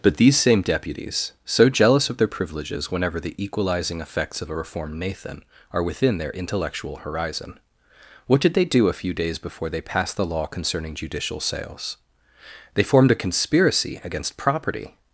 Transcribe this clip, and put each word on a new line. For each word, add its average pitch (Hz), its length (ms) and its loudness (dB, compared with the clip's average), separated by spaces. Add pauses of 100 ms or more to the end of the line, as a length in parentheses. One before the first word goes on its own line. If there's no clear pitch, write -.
But 92 160 4
these 131 200 8
same 113 240 4
deputies, - 720 -4 (120)
so 120 240 6
jealous 131 400 4
of 127 80 -8
their 107 100 2
privileges 78 640 -6
whenever 87 280 -2
the 80 180 -8
equalizing 90 640 -2
effects - 400 -6
of 78 80 -8
a 80 60 -6
reformed 78 440 -8
nathan - 460 -8 (280)
are 87 120 0
within 95 340 0
their 80 120 -4
intellectual 85 680 -4
horizon, 80 640 -6 (680)
what 135 140 4
did 170 140 4
they - 100 4
do 123 240 6
a 85 60 2
few - 180 -4
days 82 260 -2
before - 320 -8
they 82 120 -4
passed - 340 -2
the 101 80 0
law 80 220 -2
concerning 80 480 -6
judicial 78 460 -8
sales? - 580 -8 (760)
They 101 80 4
formed 131 280 8
a 110 40 6
conspiracy - 880 0
against 80 320 -8
property! - 580 -4 (200)